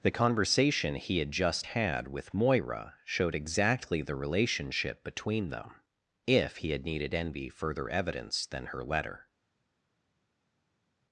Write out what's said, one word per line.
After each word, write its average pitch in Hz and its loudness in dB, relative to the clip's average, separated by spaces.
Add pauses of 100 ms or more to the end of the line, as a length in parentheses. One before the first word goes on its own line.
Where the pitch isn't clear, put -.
The 98 6
conversation 117 4
he 85 0
had 73 0
just 85 0
had 73 0
with 69 -8
Moira 90 2
showed 85 0
exactly 85 0
the 71 -4
relationship 71 -2
between 107 -4
them, 58 -8 (540)
if 117 4
he 80 -2
had 69 -2
needed 73 -2
envy 76 -4
further 73 -4
evidence 69 -2
than 65 -8
her 65 -8
letter. 69 -4 (1900)